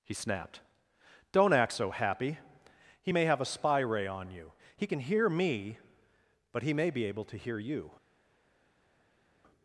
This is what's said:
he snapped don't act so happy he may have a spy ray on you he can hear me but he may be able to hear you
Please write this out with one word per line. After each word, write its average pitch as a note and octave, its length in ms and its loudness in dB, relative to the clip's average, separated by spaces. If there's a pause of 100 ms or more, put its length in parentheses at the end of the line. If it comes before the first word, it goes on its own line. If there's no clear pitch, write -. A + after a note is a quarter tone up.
he - 100 -8
snapped - 480 -6 (680)
don't G3 220 6
act B2 200 6
so G2 200 -2
happy B2 480 -2 (640)
he F#3 120 -2
may E3+ 140 4
have D3+ 160 2
a C3 40 0
spy D3 340 0
ray A2 280 0
on F#2 240 -8
you E2 220 -16 (220)
he G3+ 120 -4
can E3+ 140 -4
hear G#3 300 2
me C3 500 0 (760)
but A#2+ 100 -2
he D3 100 0
may D#3+ 180 2
be B2 140 -2
able G2+ 200 -4
to - 120 -12
hear A2+ 220 -6
you G#2+ 320 -6 (1700)